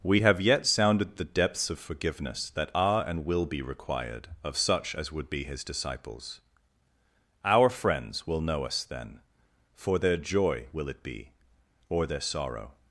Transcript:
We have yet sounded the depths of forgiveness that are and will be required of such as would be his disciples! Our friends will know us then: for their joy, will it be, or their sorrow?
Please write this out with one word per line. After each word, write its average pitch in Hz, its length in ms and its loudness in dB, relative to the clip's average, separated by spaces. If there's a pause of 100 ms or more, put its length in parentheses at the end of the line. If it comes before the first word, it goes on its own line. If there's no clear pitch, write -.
We 98 180 6
have 101 200 6
yet 120 240 4
sounded 104 520 4
the 90 60 -6
depths - 460 0
of 80 80 -4
forgiveness 76 760 -6
that 78 180 -4
are 98 340 2
and 82 160 -4
will 87 220 0
be 76 160 -6
required 62 680 -8 (140)
of 73 140 -6
such - 380 0
as 78 160 -6
would 78 180 -8
be 71 140 -4
his 67 200 -10
disciples! - 800 -10 (1040)
Our 113 240 8
friends 73 560 -2
will 80 160 0
know 80 240 0
us - 180 -6
then: 58 360 -12 (560)
for 92 240 0
their 90 180 4
joy, 80 560 0
will 76 160 -4
it - 140 -12
be, 57 300 -12 (540)
or 85 200 0
their 71 120 -4
sorrow? 62 520 -6 (180)